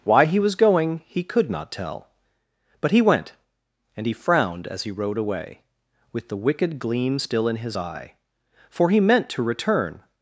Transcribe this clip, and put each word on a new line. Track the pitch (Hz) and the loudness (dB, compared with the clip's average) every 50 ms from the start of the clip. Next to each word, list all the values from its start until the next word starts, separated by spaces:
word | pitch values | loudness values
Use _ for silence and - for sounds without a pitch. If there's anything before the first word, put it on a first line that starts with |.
| _ | _
Why | 101 107 127 151 | 4 6 6 6
he | 156 180 208 | 4 2 0
was | 202 208 190 | 0 0 2
going | - 220 214 190 165 160 160 165 156 _ | 4 4 6 6 4 2 0 -4 -6 _
he | _ - 175 175 | _ -6 -6 -6
could | - - 233 196 127 | -2 -2 -2 0 0
not | 92 76 80 _ | -4 -8 -8 _
tell; | - 101 92 78 - - - _ _ _ _ _ _ _ _ _ _ _ _ _ _ _ | -10 -8 -8 -8 -8 -10 -14 _ _ _ _ _ _ _ _ _ _ _ _ _ _ _
but | - 151 | -2 2
he | 185 240 | 4 4
went, | 226 214 160 90 78 - - _ _ _ _ _ _ _ _ _ _ _ _ | 6 4 2 2 -2 -10 -20 _ _ _ _ _ _ _ _ _ _ _ _
and | - 107 | -6 -4
he | 117 | -4
frowned | 110 - - - 175 160 117 90 85 87 87 | -4 -2 0 2 2 2 2 0 -4 -8 -10
as | - 95 98 | -10 -10 -8
he | - 110 | -8 -8
rode | 95 98 104 104 104 113 | -6 -4 -4 -4 -2 -4
away, | 107 104 98 85 80 82 - _ _ _ _ _ _ _ _ _ _ _ | -4 -4 -4 -6 -8 -10 -16 _ _ _ _ _ _ _ _ _ _ _
with | - 120 - - | -10 -10 -8 -8
the | 110 | -10
wicked | 98 104 135 151 - 185 170 160 131 | -2 -2 -2 0 0 -2 -4 -4 -6
gleam | - 113 117 123 127 131 135 | -4 -4 -2 -2 -2 -2 -2
still | 139 - - 123 113 113 117 | -4 -4 -2 -2 0 0 0
in | 113 | -2
his | 110 117 120 101 | -4 -6 -8 -6
eye; | 98 87 87 80 78 - - _ _ _ _ _ _ _ _ _ _ _ _ | -6 -8 -8 -10 -12 -14 -16 _ _ _ _ _ _ _ _ _ _ _ _
for | _ - 175 170 | _ 0 2 4
he | 202 220 | 4 4
meant | 190 202 240 240 151 - | 4 4 4 2 2 -4
to | - - 120 | -6 -4 -4
return. | 117 117 - - 214 214 160 101 82 80 85 _ _ _ _ | -4 -4 -4 -2 0 0 0 -2 -4 -8 -14 _ _ _ _